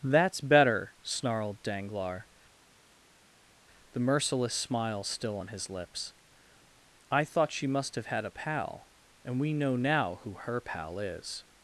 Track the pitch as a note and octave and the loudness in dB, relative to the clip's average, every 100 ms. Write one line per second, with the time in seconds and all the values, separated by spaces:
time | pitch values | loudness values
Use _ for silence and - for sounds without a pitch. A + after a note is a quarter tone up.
0 | C3+ D3 F#3 - C3+ D3 C3 G#2 F#2+ - | 6 6 6 0 8 8 8 4 -4 -12
1 | - - B2+ A2 G#2 G2+ G#2+ G2 G2 G#2 | -8 -2 0 0 -2 -4 -4 -4 -4 -4
2 | F#2 F#2 - - - - - - - - | -4 -6 -12 -20 -20 -20 -20 -20 -20 -20
3 | - - - - - - - - - B2+ | -20 -20 -20 -20 -20 -20 -20 -20 -8 -2
4 | B2 C#3+ - C3+ A#2+ - - A#2+ A2+ G#2 | 2 2 2 0 0 -2 -2 0 0 -2
5 | G2 - A2+ G2+ F#2 G2+ - F#2 F2 - | -4 -4 -4 -4 -6 -8 -8 -8 -8 -10
6 | - - - - - - - - - - | -12 -14 -20 -20 -20 -20 -20 -20 -20 -20
7 | - C#3 D3+ E3+ D3+ - C#3 C#3 C#3 - | -2 0 2 2 0 0 -2 -2 -2 -6
8 | - A2+ G#2+ - D#3 D3+ - - - - | -4 -4 -4 -8 -4 -4 -4 -8 -18 -20
9 | - - A#2+ B2 D3+ D3+ C#3 B2+ C3 D3+ | -20 -16 -6 -2 0 2 2 2 2 2
10 | G2 F2+ A2 F#2+ - A#2+ - E2+ D#2+ F#2 | 0 -4 -10 -8 -6 -6 -6 -8 -6 -6
11 | G2+ E2 - - - - | -6 -8 -10 -14 -14 -20